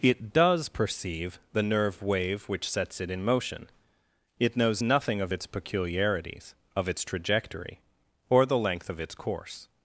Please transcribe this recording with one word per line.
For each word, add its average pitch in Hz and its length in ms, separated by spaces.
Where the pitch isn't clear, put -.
It 120 320
does 170 340
perceive 87 720
the 107 100
nerve 104 400
wave 98 460
which 98 220
sets - 320
it 90 80
in 92 120
motion, 120 460
it 117 160
knows 117 260
nothing 117 400
of 92 140
its 90 140
peculiarities, 92 1080
of 92 100
its 90 160
trajectory, - 800
or 127 160
the 131 140
length 95 320
of 82 100
its 80 140
course. - 540